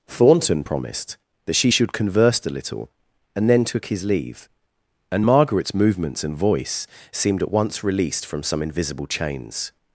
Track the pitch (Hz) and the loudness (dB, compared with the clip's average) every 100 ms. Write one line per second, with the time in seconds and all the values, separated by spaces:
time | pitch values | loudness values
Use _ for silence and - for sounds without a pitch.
0 | _ - 120 170 - 78 73 71 58 58 | _ 4 6 6 4 -2 -2 -6 -6 -10
1 | - - _ _ - 82 127 - 113 - | -14 -18 _ _ -4 0 2 2 0 0
2 | 104 101 117 113 - 67 - 53 57 _ | 0 4 4 4 -4 -6 -8 -10 -12 _
3 | _ _ _ 101 110 120 120 113 - 101 | _ _ _ 0 4 4 4 -4 -4 -6
4 | 101 92 62 58 - _ _ _ _ _ | 0 -2 -2 -12 -20 _ _ _ _ _
5 | _ 95 110 135 147 98 - 95 107 92 | _ 0 4 4 4 0 -2 2 2 2
6 | 78 62 76 73 101 80 64 - - - | -4 -4 -6 -2 0 0 -4 -10 -12 -18
7 | - - 104 95 87 107 104 - 101 95 | -16 -4 -2 0 0 0 0 -2 -2 -2
8 | 82 - - 76 - 78 78 76 73 69 | -2 -4 -8 -8 -4 -4 -4 -4 -6 -6
9 | 71 - 78 69 57 - - _ _ | -8 -6 -6 -6 -10 -12 -12 _ _